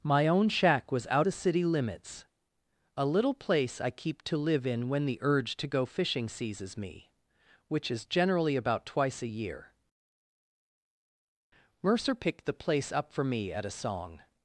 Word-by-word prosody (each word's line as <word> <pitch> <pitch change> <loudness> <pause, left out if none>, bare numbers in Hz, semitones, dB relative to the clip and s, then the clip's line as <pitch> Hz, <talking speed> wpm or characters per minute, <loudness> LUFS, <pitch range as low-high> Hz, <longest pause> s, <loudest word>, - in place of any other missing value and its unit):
My 145 0 +5
own 190 +6 +5
shack 175 - +4
was 125 -4 -1
out 150 +5 +4
the 195 - +2
city 175 -1 +1
limits 145 -11 -2 0.7
a 140 - +1
little 210 - +3
place 150 - 0
I 125 - -1
keep 125 +6 -7
to 160 - -1
live 150 -3 +1
in 120 0 -1
when 140 +1 0
the 130 -4 -2
urge 140 -4 +2
to 150 - -3
go 135 -3 +1
fishing 140 -8 -1
seizes 105 -5 -8
me, 100 -4 -11 0.6
which 155 -4 -2
is 115 -2 -5
generally 170 -1 +3
about 115 -3 -1
twice 135 -3 -1
a - - -3
year. 110 -1 -8 2.1
Mercer 235 +7 +3
picked 170 -6 -3
the 145 - -1
place 145 -5 -1
up 150 +1 -2
for 145 - -1
me 115 -8 -2
at 105 -1 -5
a - - -5
song. 90 -5 -7
140 Hz, 170 wpm, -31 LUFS, 120-165 Hz, 2.1 s, My